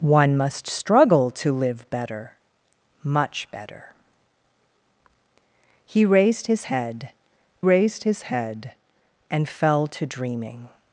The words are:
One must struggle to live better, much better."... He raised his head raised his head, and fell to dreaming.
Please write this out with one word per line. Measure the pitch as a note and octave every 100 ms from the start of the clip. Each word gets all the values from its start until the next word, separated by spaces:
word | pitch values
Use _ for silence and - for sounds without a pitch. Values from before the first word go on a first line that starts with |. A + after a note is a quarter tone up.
One | D3+ D3 C#3+
must | C#3 C#3 - -
struggle | - - A3+ D4 D#3+ B2
to | - D3+
live | C3 C3 A#2+ -
better, | B2 A#2+ A2 A2 _ _ _ _ _ _ _
much | C#3+ D3 C#3+ - -
better."... | G#2 G#2 - - _ _ _ _ _ _ _ _ _ _ _ _ _ _ _ _ _ _ _
He | _ G#3+
raised | G#3 F#3+ G3+ A3 -
his | A3
head | - C3 A#2+ A2+ C3 _ _ _ _ _
raised | F#3 F#3 G#3+ -
his | G#3+ G#3
head, | - B3 A2+ A2 A#2+ _ _ _ _ _ _
and | D#3 D3+
fell | - D#3 D3 D3+
to | -
dreaming. | C#3 B2 B2+ A#2+ A2+ A#2+ A#2+ _ _